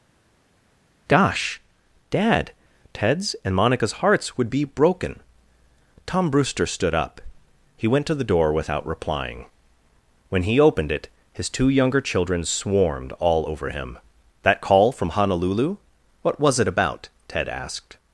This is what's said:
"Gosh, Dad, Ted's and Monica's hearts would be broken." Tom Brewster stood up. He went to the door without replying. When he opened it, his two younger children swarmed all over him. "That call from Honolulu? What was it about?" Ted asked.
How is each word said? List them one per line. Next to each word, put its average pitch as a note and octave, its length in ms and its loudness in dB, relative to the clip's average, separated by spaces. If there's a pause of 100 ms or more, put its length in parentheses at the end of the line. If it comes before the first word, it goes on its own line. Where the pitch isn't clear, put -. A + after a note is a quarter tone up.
(1080)
"Gosh, - 540 2 (500)
Dad, F3+ 400 0 (420)
Ted's D#3+ 420 -2 (100)
and F#2+ 100 0
Monica's A2+ 380 2
hearts - 440 0
would A#2+ 120 -2
be C#3+ 160 -2
broken." C#3 560 -2 (840)
Tom F#3 240 -2
Brewster C3 380 0
stood E2+ 260 -2
up. D#2 280 -4 (560)
He A2 100 -2
went C#3 200 2
to E3 80 -2
the C3+ 100 -4
door E2 260 2
without D2+ 340 -4
replying. C2 600 -8 (840)
When F#2 140 0
he A2+ 160 2
opened F#2 320 4
it, D2 160 -6 (260)
his - 160 -8
two C3 200 0
younger C3+ 320 2
children F2+ 420 -2
swarmed D#2 760 -2
all E2 260 2
over D2 240 -6
him. C2 300 -10 (440)
"That G2+ 180 2
call G2+ 320 6
from F2+ 180 -4
Honolulu? G2+ 680 0 (460)
What E3+ 160 -2
was C#3 200 2
it A2 80 2
about?" F2+ 420 -2 (180)
Ted C#2 220 -6
asked. - 480 -12 (160)